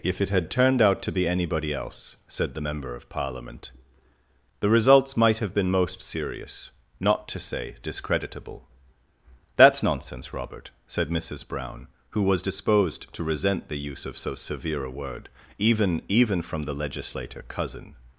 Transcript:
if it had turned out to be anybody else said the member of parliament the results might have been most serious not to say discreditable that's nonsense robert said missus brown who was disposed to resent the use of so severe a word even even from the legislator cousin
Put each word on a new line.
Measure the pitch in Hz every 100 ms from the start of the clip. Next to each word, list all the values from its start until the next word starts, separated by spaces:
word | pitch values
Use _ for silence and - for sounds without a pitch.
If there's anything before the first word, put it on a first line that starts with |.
if | 95 -
it | 92
had | 95 82
turned | 127 131 127
out | 107 95
to | -
be | 90 85
anybody | 90 85 80 76
else | 69 58 - - - _
said | - 80
the | 69 73
member | 76 67 60
of | -
parliament | 76 69 64 60 57 - - _ _ _ _ _ _ _ _
the | 104
results | 113 113 139 131
might | - 113 110
have | 104
been | 101 92
most | 95 90 -
serious | - 80 73 55 55 - - _ _ _
not | 98 - -
to | 90
say | - 67 62 -
discreditable | 78 - - 82 71 73 - 50 _ - - _ _ _ - - _ -
that's | 135 -
nonsense | 98 69 - 62 -
robert | 67 62 58 - _ _
said | - 76
missus | 82 - 73
brown | - 71 64 57 64 _ _
who | 107
was | 95 95
disposed | 98 - - 107 90 - -
to | -
resent | 80 76 95 95 -
the | 73
use | 71 69 71
of | -
so | - 67
severe | - 71 80 73
a | 65
word | 65 69 60 - - - -
even | 110 110 98 82 -
even | 104 113 92
from | - 80
the | 71
legislator | 71 73 73 - 67 62 -
cousin | - - 76 64 50 - -